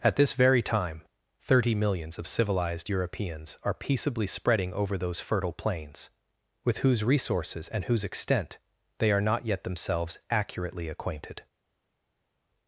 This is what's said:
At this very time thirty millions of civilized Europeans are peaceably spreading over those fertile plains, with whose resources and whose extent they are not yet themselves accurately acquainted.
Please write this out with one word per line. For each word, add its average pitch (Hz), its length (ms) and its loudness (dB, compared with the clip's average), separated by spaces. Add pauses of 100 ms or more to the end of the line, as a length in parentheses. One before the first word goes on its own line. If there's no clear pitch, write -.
At 107 120 4
this 143 180 4
very 127 300 4
time 85 400 -2 (360)
thirty 120 360 2
millions 98 420 0
of 85 80 -8
civilized 90 640 0
Europeans 90 760 -4
are 101 100 0
peaceably 117 540 0
spreading 98 460 0
over 98 240 -2
those 90 220 -2
fertile 90 320 -2
plains, 80 580 -6 (540)
with 117 140 0
whose 123 260 2
resources 107 640 0
and 95 160 -2
whose 110 220 2
extent - 540 -2 (400)
they 110 120 4
are 101 100 4
not 107 240 0
yet 104 200 -2
themselves 87 640 -2
accurately 90 580 -4
acquainted. - 540 -8 (1300)